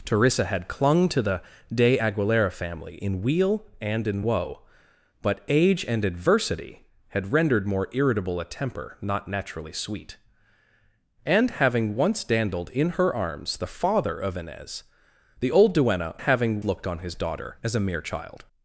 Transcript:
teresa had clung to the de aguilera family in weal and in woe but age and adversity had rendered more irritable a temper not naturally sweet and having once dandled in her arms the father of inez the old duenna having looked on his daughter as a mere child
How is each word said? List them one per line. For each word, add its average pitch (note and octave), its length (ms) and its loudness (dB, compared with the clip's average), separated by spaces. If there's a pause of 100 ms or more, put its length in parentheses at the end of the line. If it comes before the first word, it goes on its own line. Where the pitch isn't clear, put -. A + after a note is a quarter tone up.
teresa A2+ 400 2
had F2+ 220 -4
clung D#3+ 420 2
to C3+ 120 0
the G2 200 -2 (320)
de A#2+ 240 4
aguilera G#2+ 560 2
family E2 440 -10
in F#2+ 260 -2
weal F#3 440 0 (140)
and A2 280 -2
in G2+ 140 -2
woe F#2+ 400 -2 (580)
but G2+ 280 -2
age F3 360 4
and A2+ 200 0
adversity F2+ 800 0 (220)
had G2 240 -4
rendered C3 340 4
more G2 260 0
irritable G#2 480 0
a E2+ 40 -6
temper - 580 -8
not G2+ 260 -4
naturally D#2+ 460 -8
sweet - 420 -10 (1080)
and A3 260 4
having A#2 440 2
once F3 280 0
dandled G2+ 460 0
in D3+ 200 0
her F3+ 240 0
arms E2 440 -6
the - 80 -4
father E3 520 -2
of F2+ 200 -4
inez D#2+ 460 -12 (560)
the B2 120 0
old G3 220 6
duenna F#2+ 440 2
having A#2 440 2
looked G2+ 240 -2
on F2 120 -4
his F2 180 -8
daughter D#2+ 480 -6
as A2 100 -2
a A#2 60 2
mere F2+ 220 -2
child - 420 -10 (200)